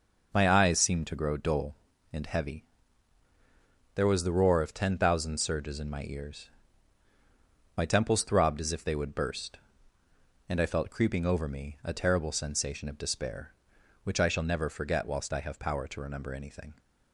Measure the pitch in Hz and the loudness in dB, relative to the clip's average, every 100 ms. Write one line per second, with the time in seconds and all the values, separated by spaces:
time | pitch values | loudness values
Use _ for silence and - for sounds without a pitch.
0 | _ _ _ 101 95 98 95 80 - 85 | _ _ _ 2 6 6 6 4 2 0
1 | 78 71 76 73 85 73 71 - _ _ | -2 -4 -2 -2 0 0 -2 -12 _ _
2 | _ 80 73 85 73 78 _ _ _ _ | _ -10 -4 -4 -4 -10 _ _ _ _
3 | _ _ _ _ _ _ _ _ _ - | _ _ _ _ _ _ _ _ _ 2
4 | 101 95 90 87 95 85 78 - 98 90 | 4 4 2 4 6 6 2 -2 -2 2
5 | 90 85 80 78 - 78 73 71 76 71 | 2 2 0 -4 -2 -2 -4 -8 -6 -6
6 | 73 71 73 78 - _ _ _ _ _ | -6 -8 -10 -12 -20 _ _ _ _ _
7 | _ _ _ _ _ _ _ - 82 104 | _ _ _ _ _ _ _ -4 2 2
8 | 110 110 - 101 80 76 78 82 - 76 | 4 0 4 4 4 2 -4 -4 -2 -2
9 | 73 73 67 - - - _ _ _ _ | -4 -4 -4 -6 -12 -14 _ _ _ _
10 | _ _ _ _ - 85 82 85 - - | _ _ _ _ -4 0 2 0 -2 0
11 | 110 92 87 90 78 67 71 76 - 80 | 0 2 2 0 0 -6 -10 -8 -8 -2
12 | 90 90 78 - 76 73 71 71 73 71 | 2 2 0 -4 -4 -4 -4 -6 -10 -8
13 | 71 - 67 53 - _ _ _ _ _ | -6 -4 -6 -8 -14 _ _ _ _ _
14 | - 98 85 87 82 85 78 - 73 80 | -6 2 2 2 0 0 -2 -4 -2 -2
15 | - 69 - 71 73 69 76 73 67 - | 0 -6 -4 -6 -6 -8 -4 -4 -6 -10
16 | 71 71 67 67 71 - 73 73 _ _ | -8 -8 -8 -8 -10 -14 -18 -20 _ _
17 | _ | _